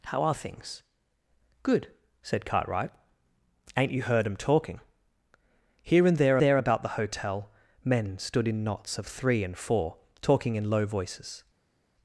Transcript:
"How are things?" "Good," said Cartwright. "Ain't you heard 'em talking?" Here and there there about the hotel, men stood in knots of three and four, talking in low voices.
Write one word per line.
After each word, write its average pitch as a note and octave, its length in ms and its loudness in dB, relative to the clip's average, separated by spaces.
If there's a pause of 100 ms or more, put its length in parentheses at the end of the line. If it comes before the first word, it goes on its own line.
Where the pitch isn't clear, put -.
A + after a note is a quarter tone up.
"How C#3 180 -2
are D#3 100 0
things?" - 480 -12 (800)
"Good," A#3 280 0 (320)
said - 220 -4
Cartwright. F#2+ 460 -2 (840)
"Ain't C3 140 2
you C3 120 -2
heard A2+ 220 2
'em G2+ 100 -4
talking?" C#3+ 460 0 (1000)
Here F3 220 4
and F3+ 120 6
there C3+ 200 6
there C#3 200 6
about A#2+ 260 2
the A2+ 140 -6
hotel, G#2 540 -4 (340)
men G#2+ 340 -2
stood - 280 -2
in A2 180 -2
knots - 340 -6
of G2+ 80 -10
three B2 380 -2
and F2+ 120 -8
four, F2+ 420 -2 (240)
talking B2+ 340 2
in G#2+ 140 -4
low G#2+ 160 0
voices. - 580 -8 (600)